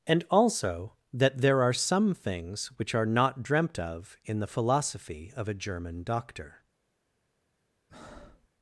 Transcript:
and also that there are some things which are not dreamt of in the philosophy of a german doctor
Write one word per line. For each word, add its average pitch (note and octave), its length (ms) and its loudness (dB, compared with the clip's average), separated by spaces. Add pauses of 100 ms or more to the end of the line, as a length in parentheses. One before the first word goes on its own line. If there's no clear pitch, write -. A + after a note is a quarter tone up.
and E3+ 240 2
also A2 640 2 (200)
that C3 280 2
there C3+ 200 6
are B2 120 4
some F#3+ 420 2
things F2+ 600 -6
which - 180 -4
are A2 120 2
not B2 360 2
dreamt D3+ 360 0
of E2+ 460 -8
in G#2+ 160 -4
the G2+ 80 -4
philosophy A2+ 880 -4
of G#2 120 -6
a G#2+ 60 -4
german F2 500 -8
doctor A#2 580 -8 (2000)